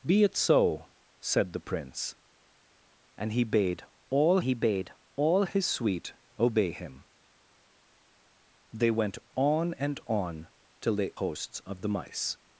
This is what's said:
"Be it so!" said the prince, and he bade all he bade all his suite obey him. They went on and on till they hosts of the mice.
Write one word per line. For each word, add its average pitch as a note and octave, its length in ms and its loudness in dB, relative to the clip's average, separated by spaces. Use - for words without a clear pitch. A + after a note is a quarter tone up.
"Be G3 180 6
it G3 120 2
so!" G2 500 4
said F#2+ 340 0
the F#2 60 -4
prince, - 560 -6
and G#2+ 160 -6
he A#2+ 120 0
bade G#2 400 0
all D#3+ 320 4
he B2+ 120 0
bade G#2+ 380 0
all E3+ 280 2
his G3 220 -2
suite - 480 -2
obey A2 340 2
him. C2+ 320 -12
They A2+ 180 2
went A2 280 -2
on D#3 400 0
and C#3+ 320 -6
on F2 420 -2
till A2 140 0
they G2+ 180 -2
hosts - 460 -6
of F#2 220 -12
the G#2 60 -4
mice. E2 500 -4